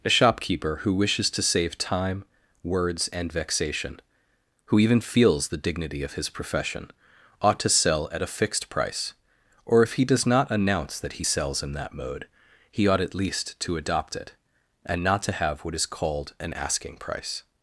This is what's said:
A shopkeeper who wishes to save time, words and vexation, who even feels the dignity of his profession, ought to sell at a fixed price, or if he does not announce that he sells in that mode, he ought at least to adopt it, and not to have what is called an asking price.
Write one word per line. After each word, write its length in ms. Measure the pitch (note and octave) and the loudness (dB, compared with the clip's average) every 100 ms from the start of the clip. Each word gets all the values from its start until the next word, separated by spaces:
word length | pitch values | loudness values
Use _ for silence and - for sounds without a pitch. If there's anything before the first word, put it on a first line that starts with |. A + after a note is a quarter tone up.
A 60 | A#2 | 2
shopkeeper 680 | - B2 - - E2 - D#2 | 4 4 4 -4 -2 -2 -2
who 180 | G#2 | 0
wishes 340 | F#2+ G#2 - G#2 | 2 0 0 -2
to 140 | - | 0
save 340 | - F#2+ E2+ - | 0 0 0 -4
time, 460 | - F#2 F#2 F#2+ - _ _ _ | -4 -2 -2 -4 -10 _ _ _
words 440 | F2 F2+ F2 E2+ - | -4 0 0 -2 -4
and 220 | F2 E2+ | -4 -4
vexation, 680 | D#2+ D#2 - D#2 C#2+ C#2+ - _ _ _ _ _ _ | -4 -2 -2 -2 -4 -8 -12 _ _ _ _ _ _
who 140 | - G#2+ | 2 4
even 200 | A2 A#2+ | 6 4
feels 500 | - B2 A2+ D2 - | 4 6 6 6 -2
the 120 | D2+ | -2
dignity 400 | - E2 D#2 C#2+ | -4 -4 -6 -4
of 120 | C#2+ | -6
his 140 | - D2 | -6 -6
profession, 640 | - - D#2 - - - - _ _ _ _ | -8 -4 -4 -4 -8 -12 -18 _ _ _ _
ought 200 | G#2 G#2+ | 2 4
to 100 | A2 | 2
sell 400 | - F2 D#2 D2+ | 4 4 2 -2
at 120 | E2+ | -4
a 40 | F#2 | -6
fixed 420 | - G#2+ - - | -2 -2 -2 -4
price, 440 | - - - - - _ _ _ _ | -4 -2 -4 -8 -12 _ _ _ _
or 200 | - A#2 | 4 4
if 100 | A2+ | 6
he 120 | - | 2
does 200 | C3 B2+ | 2 4
not 240 | B2 B2 C#3 | 4 2 2
announce 500 | G#2+ G2 F#2+ C#2+ - | 2 2 0 -2 -8
that 140 | - | -8
he 100 | - | -4
sells 420 | F2 - C#2+ C#2+ | -2 0 -2 -4
in 100 | D2 | -6
that 200 | C#2+ - | -6 -8
mode, 340 | C#2+ B1+ C2 - _ _ _ _ | -8 -8 -8 -12 _ _ _ _
he 160 | - G2+ | 2 4
ought 140 | F#2+ | 4
at 140 | F2+ | 0
least 440 | F#2 F#2 - - - | -2 -2 -2 -8 -8
to 160 | - | -4
adopt 400 | E2 D#2 D#2+ - | -2 0 -2 -2
it, 200 | - - _ _ _ _ _ | -10 -12 _ _ _ _ _
and 180 | - F2 | -6 0
not 180 | F2+ G2+ | 2 2
to 100 | - | 0
have 320 | - D#2+ D2 | 0 -2 -2
what 100 | E2 | -6
is 100 | D#2+ | -4
called 480 | - - D#2+ D2 E2 _ | -6 -2 -2 -2 -6 _
an 140 | E2+ | -8
asking 420 | - C#2+ - - | -6 -4 -4 -6
price. 480 | - - - - - _ _ | -12 -8 -8 -8 -12 _ _